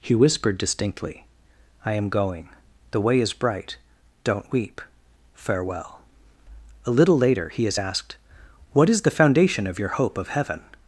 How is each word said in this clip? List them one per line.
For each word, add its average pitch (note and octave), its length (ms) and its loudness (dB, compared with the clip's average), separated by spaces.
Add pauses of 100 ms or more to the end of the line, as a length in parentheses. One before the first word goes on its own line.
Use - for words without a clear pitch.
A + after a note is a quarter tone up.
He - 140 2
whispered A2+ 420 2
distinctly, - 680 -6 (600)
"I A2 80 -2
am G#2 160 -2
going F#2+ 400 -4 (420)
the G#2+ 80 -2
way A#2+ 200 2
is A2+ 140 0
bright, G#2+ 440 -4 (460)
don't G2+ 280 -4
weep A#2 300 -4 (520)
farewell!" F2+ 680 -6 (840)
A B2 60 -2
little D#3 260 6
later A#2+ 320 0
he A2+ 180 -4
is G2+ 120 -2
asked, F#2+ 400 -8 (560)
"What D3+ 160 6
is A3+ 120 2
the D3+ 100 2
foundation D3 560 4
of F2+ 120 -6
your G2+ 100 -4
hope - 280 -2
of F#2+ 120 -6
Heaven?" F2+ 320 -6 (260)